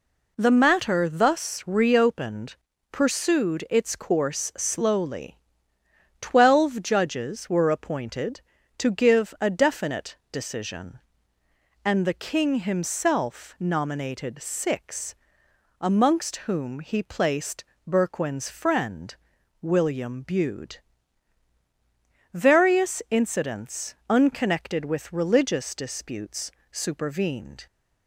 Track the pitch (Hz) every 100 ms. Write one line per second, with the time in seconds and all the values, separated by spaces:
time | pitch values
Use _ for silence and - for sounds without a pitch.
0 | _ _ _ - 233 247 277 359 - 175
1 | 170 160 240 330 - - - 196 233 240
2 | 233 - 120 104 117 - _ _ _ -
3 | 277 - - 330 190 160 165 226 - -
4 | - 165 143 - - - - - 220 208
5 | 165 104 67 _ _ _ _ _ _ _
6 | _ _ - 254 247 285 311 240 175 208
7 | 175 135 120 214 - 175 160 156 - 147
8 | 117 131 170 269 _ _ _ - 254 190
9 | 247 226 214 - 214 180 285 - 156 120
10 | - - _ 139 - 117 104 87 90 123
11 | _ _ _ _ _ _ _ _ 202 196
12 | 185 - - 311 302 262 185 185 170 -
13 | 339 277 123 - - - 180 165 147 143
14 | 135 131 131 131 - - 359 - - -
15 | - - _ _ _ _ _ _ 185 196
16 | 254 330 - - - 175 127 131 156 214
17 | - - 170 143 - - - _ - 185
18 | 185 - 156 139 - - 330 294 120 85
19 | 87 - _ _ _ _ 165 180 160 131
20 | 123 127 131 185 151 95 76 - _ _
21 | _ _ _ _ _ _ _ _ _ _
22 | _ _ _ 180 247 311 370 370 370 -
23 | - 226 233 - 143 107 - - - -
24 | - 233 277 - 220 165 - 165 147 156
25 | - 170 170 240 269 156 - - 131 -
26 | - 113 104 - - _ _ - - 151
27 | 151 147 190 127 71 71 - _ _ _